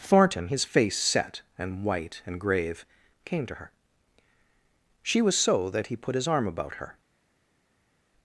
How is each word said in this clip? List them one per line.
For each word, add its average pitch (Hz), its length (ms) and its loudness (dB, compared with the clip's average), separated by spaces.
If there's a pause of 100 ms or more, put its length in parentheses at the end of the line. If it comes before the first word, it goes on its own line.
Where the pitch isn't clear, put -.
Thornton, 185 440 4
his 127 180 -4
face 110 340 2
set - 440 -2 (160)
and 92 260 -6
white 90 420 -4
and 90 140 -8
grave, 90 460 0 (400)
came 160 220 -4
to - 80 -10
her. - 180 -16 (1300)
She - 180 0
was 202 160 4
so 98 340 2
that 104 160 -2
he 117 100 -6
put 123 180 -6
his 127 120 -2
arm 147 200 2
about 80 280 -6
her. - 200 -12 (1300)